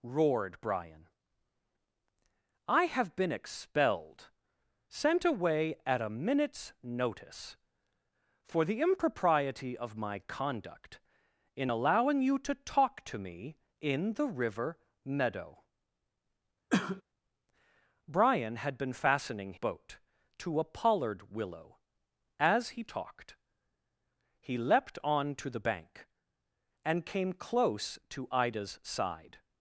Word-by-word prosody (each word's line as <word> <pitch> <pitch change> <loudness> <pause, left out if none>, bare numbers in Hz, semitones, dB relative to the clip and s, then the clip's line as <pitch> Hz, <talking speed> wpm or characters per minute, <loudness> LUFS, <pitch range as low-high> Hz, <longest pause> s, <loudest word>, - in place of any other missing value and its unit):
roared 125 - +2
Brian. 80 -2 -5 1.6
'I 330 +6 +6
have 250 - -1
been 190 0 +1
expelled - - -1 0.6
sent 330 +4 +3
away 165 - +2
at 130 -2 +2
a 110 - -2
minute's 260 - 0
notice 120 -4 -5 0.9
for 165 -1 +1
the 215 - -1
impropriety 155 - +2
of 120 -3 -8
my 105 -2 -5
conduct 120 +3 -7 0.6
in 130 -3 -1
allowing 235 - +4
you 275 +1 +4
to 285 +1 -2
talk 275 -1 +2
to 115 - -7
me 95 - -11 0.2
in 155 +9 0
the 295 +5 0
river 120 - -3 0.2
meadow.' 135 -1 -2 2.4
Brian 115 0 +4
had 140 -1 -4
been 135 -2 -3
fastening 110 -9 +1
boat - - -6 0.4
to 160 -3 -1
a - - +2
pollard 160 - +1
willow 95 -7 -8 0.6
as 225 +11 +5
he 235 -3 -8
talked. - - -10 1.0
He 130 -5 -4
leapt 120 +2 +3
on 145 -1 +1
to 140 - -6
the 120 -2 -6
bank, 100 -7 -4 0.8
and 160 +2 0
came 185 -2 -1
close 185 - 0
to 130 -3 -8
Ida's 120 -5 0
side. - - -5
140 Hz, 105 wpm, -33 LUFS, -, 2.4 s, I